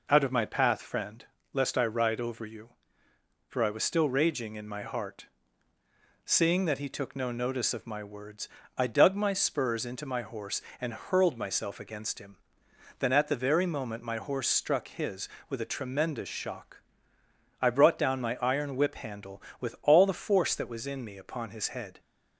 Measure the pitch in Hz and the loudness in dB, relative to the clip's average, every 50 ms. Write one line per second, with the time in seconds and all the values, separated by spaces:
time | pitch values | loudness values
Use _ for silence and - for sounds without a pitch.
0 | _ - 143 151 139 123 131 123 110 - - - 135 123 113 - - - - 117 | _ 6 4 4 6 4 0 0 -2 -2 2 2 4 4 4 0 -4 -4 -4 -4
1 | 101 104 107 117 - _ _ _ _ _ - 135 131 - - 139 123 113 110 117 | -4 -4 -10 -16 -20 _ _ _ _ _ -2 0 0 0 0 0 0 0 2 2
2 | 117 113 113 113 120 120 117 117 113 107 110 107 113 117 _ _ _ _ _ _ | 2 2 0 -2 -4 -6 -4 -6 -10 -10 -10 -14 -16 -18 _ _ _ _ _ _
3 | _ _ _ _ _ _ _ _ _ _ - 127 117 107 104 110 - - - 165 | _ _ _ _ _ _ _ _ _ _ 0 2 2 2 0 -2 -4 0 2 2
4 | 160 139 123 135 156 170 143 120 117 107 110 107 104 107 104 104 101 - - 120 | 2 4 4 2 2 2 0 -2 -8 -6 -8 -10 -8 -8 -8 -8 -6 -4 -4 -4
5 | 104 98 - - - _ _ _ _ _ _ _ _ _ _ _ _ _ _ _ | -4 -4 -8 -14 -20 _ _ _ _ _ _ _ _ _ _ _ _ _ _ _
6 | _ _ _ _ _ - - - 170 165 175 185 190 170 143 127 143 135 - - | _ _ _ _ _ -2 2 2 4 4 4 2 2 0 0 -2 -4 -8 -6 -6
7 | 139 - - 139 131 123 120 120 123 127 127 131 113 - - 113 - 113 107 107 | -6 -6 -4 -6 -4 -4 -2 -2 -2 -2 -2 -2 -2 -2 -4 -4 -6 -8 -8 -8
8 | 104 104 104 104 104 107 104 - - - - - - - _ - 127 120 110 143 | -8 -10 -12 -12 -12 -14 -12 -12 -14 -14 -14 -20 -20 -12 _ -2 -2 0 8 8
9 | 147 190 190 202 208 202 196 - - - - 147 131 123 113 113 117 120 127 - | 8 8 8 2 -2 0 0 0 -2 -2 0 0 0 0 0 -2 -4 -6 -6 -8
10 | 151 135 131 123 110 101 120 107 101 98 - - - - - - 127 120 110 - | -6 -4 -4 -4 -4 -4 -8 -8 -6 -6 -6 -8 -8 -12 -10 -8 -6 -6 -6 -8
11 | - - - 185 190 170 131 113 107 95 - - 113 101 98 - 107 - 107 107 | -4 2 4 6 6 4 4 0 -6 -4 -4 -4 -4 -6 -8 -8 -10 -10 -10 -8
12 | 107 - - - 101 101 98 _ _ _ _ _ _ _ _ _ - - - _ | -6 -8 -8 -8 -12 -16 -18 _ _ _ _ _ _ _ _ _ -20 -20 -6 _
13 | - 123 127 143 147 - 151 120 127 131 151 170 185 180 160 143 131 117 113 120 | 0 4 4 4 4 2 -2 0 2 2 2 2 2 0 -2 -4 -4 -4 -6 -6
14 | 123 117 113 113 113 - 139 135 120 - - - - - 147 123 - - - - | -4 -6 -6 -4 -4 -4 -4 -2 -2 0 -2 -2 0 0 -2 -2 -2 -8 -6 -4
15 | 156 117 95 95 - - - - - _ 139 117 113 - - - 131 127 131 143 | -4 -4 -4 -6 -10 -12 -12 -20 -8 _ -4 -4 -4 -6 -4 -6 -6 -4 0 0
16 | 156 165 147 117 98 - - - - 113 95 95 - _ - - _ _ _ _ | 0 0 -2 -6 -6 -8 -8 -8 -6 -8 -8 -8 -14 _ -20 -20 _ _ _ _
17 | _ _ _ _ _ _ _ _ _ _ _ _ 131 123 120 135 139 131 123 - | _ _ _ _ _ _ _ _ _ _ _ _ 0 2 6 8 8 8 8 4
18 | 151 131 131 131 123 113 120 - 123 127 131 143 147 143 135 131 147 143 - - | 0 0 2 0 -2 -2 -2 0 0 0 2 0 -2 -4 0 0 0 0 0 -8
19 | - 113 104 104 98 101 95 - - - - - - 117 - _ - - 151 170 | -10 -10 -10 -10 -10 -12 -14 -14 -16 -20 -12 -8 -8 -8 -8 _ 4 6 8 8
20 | 196 196 175 - - - 202 190 151 - - - 131 107 120 113 120 139 139 135 | 8 6 2 -6 -2 2 2 2 4 2 -2 -4 -4 -6 -6 -8 -6 -6 -6 -6
21 | 123 107 98 98 - - - 127 117 101 104 110 - - - 127 110 95 90 - | -6 -8 -8 -12 -12 -8 -6 -6 -6 -6 -6 -6 -6 -6 -4 -6 -8 -10 -12 -18
22 | _ _ _ _ _ _ _ | _ _ _ _ _ _ _